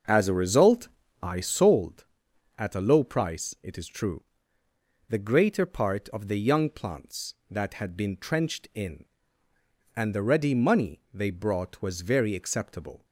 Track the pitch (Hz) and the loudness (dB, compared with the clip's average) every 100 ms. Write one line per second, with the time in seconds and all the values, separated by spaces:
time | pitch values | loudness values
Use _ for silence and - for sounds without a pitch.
0 | - 107 98 92 90 113 202 240 - _ | 4 2 4 0 2 6 6 6 -4 _
1 | _ _ - 92 - - 202 143 82 - | _ _ -8 -6 -6 4 6 6 0 -12
2 | _ _ _ _ _ - 104 98 101 151 | _ _ _ _ _ -8 -6 -2 4 4
3 | 131 135 92 82 - - - - - - | 4 -4 -4 -6 -10 -12 -14 -12 -12 -6
4 | 104 82 _ _ _ _ _ _ _ _ | -4 -6 _ _ _ _ _ _ _ _
5 | _ 110 101 135 208 202 180 - 104 101 | _ -6 2 2 4 0 -4 -2 -2 -2
6 | - 110 101 104 107 156 151 - 104 76 | -6 -10 -4 -2 2 2 0 -4 -10 -10
7 | - - - - _ 104 101 - 101 87 | -12 -14 -14 -16 _ -6 -6 -6 -8 -4
8 | 104 95 - 160 160 - - - 95 71 | -4 -4 -4 -2 -2 -6 -12 -8 -8 -10
9 | - _ _ _ _ _ _ _ _ - | -20 _ _ _ _ _ _ _ _ -4
10 | 110 101 104 156 147 127 135 226 104 - | -2 0 2 2 2 2 4 4 0 -8
11 | _ 95 101 87 104 92 90 - 98 90 | _ -4 -4 -2 -2 -2 -4 -6 -6 -6
12 | 90 131 110 92 - 117 - - 78 62 | 0 0 0 -2 -4 -6 -6 -12 -14 -16
13 | _ | _